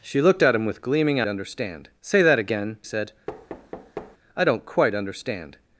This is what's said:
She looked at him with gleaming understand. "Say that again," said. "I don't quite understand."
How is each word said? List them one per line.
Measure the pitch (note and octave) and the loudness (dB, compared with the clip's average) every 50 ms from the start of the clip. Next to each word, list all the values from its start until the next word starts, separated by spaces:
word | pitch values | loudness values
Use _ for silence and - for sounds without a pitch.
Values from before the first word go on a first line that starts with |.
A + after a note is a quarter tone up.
She | _ - - C#3 | _ -2 -2 4
looked | D3 F#3 F#3 F#3 | 4 4 4 6
at | E3 C3+ A#2 | 4 4 4
him | A2 A2 | 2 0
with | G#2+ G2 - | -2 -4 -4
gleaming | - B2 C#3 D#3 D#3 D3+ C#3+ C3 A2+ | -4 -2 0 2 2 0 0 0 -2
understand. | G2+ G2+ G2 F#2+ - - - B2 F#2+ E2 D2 C#2 - _ _ | -2 -4 -6 -8 -12 -8 -10 -8 -8 -10 -14 -18 -20 _ _
"Say | - - - G3+ F3 | -8 0 2 4 6
that | E3 C#3+ A#2 | 6 6 4
again," | G#2 G2 A2+ G#2 G#2 A2 A2 - - | 2 -2 -2 -2 -2 -4 -8 -10 -12
said. | - - G#2+ G#2 - _ _ _ - - - - _ - - - _ - - - - _ - - - - _ _ _ _ | -8 -6 -6 -6 -6 _ _ _ -14 -14 -14 -16 _ -16 -16 -14 _ -16 -16 -16 -14 _ -16 -16 -16 -20 _ _ _ _
"I | - F#3 | 0 0
don't | D#3+ A#2+ G#2 - | 0 0 -2 -4
quite | - - F3 D3+ A#2 G2+ | -4 0 2 2 2 0
understand." | G#2 G2+ G2 F#2+ - - C3 A2 F2+ D#2+ C#2+ - _ _ _ _ | -2 -6 -6 -10 -10 -8 -8 -8 -8 -10 -14 -18 _ _ _ _